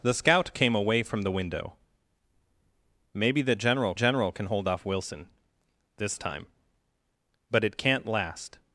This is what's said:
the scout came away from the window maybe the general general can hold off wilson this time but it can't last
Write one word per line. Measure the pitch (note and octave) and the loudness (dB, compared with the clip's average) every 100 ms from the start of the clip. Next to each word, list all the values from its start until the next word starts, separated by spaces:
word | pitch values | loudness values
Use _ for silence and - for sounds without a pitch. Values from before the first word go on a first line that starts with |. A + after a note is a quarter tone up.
the | B2 | 0
scout | B2 - F3 - | 2 4 4 2
came | - B2+ | 0 2
away | A2 G2+ A#2 | 4 2 2
from | A2+ A2 | 0 -2
the | G2 | -2
window | F#2+ F2+ D#2+ - - _ _ _ _ _ _ _ _ _ _ _ _ _ | -2 -2 -6 -8 -16 _ _ _ _ _ _ _ _ _ _ _ _ _
maybe | G#2 A2+ C#3+ | 0 2 2
the | C3 | 0
general | A2 A#2+ C3 G#2+ | 2 2 2 0
general | F2 A#2+ C3+ F#2+ | 2 2 2 0
can | - | -2
hold | G2 G2+ F#2 | -4 -2 0
off | F2+ | -2
wilson | G2+ F#2+ - D2+ D2 _ _ _ _ _ _ _ | -2 -4 -4 -12 -16 _ _ _ _ _ _ _
this | G#2 - | -6 -4
time | - D2 - _ _ _ _ _ _ _ _ _ _ | -8 -8 -14 _ _ _ _ _ _ _ _ _ _
but | A#2 | 0
it | G#2+ - | 0 0
can't | C3+ C3+ - | 0 0 0
last | A2 F2 - - - _ | -4 -4 -8 -18 -20 _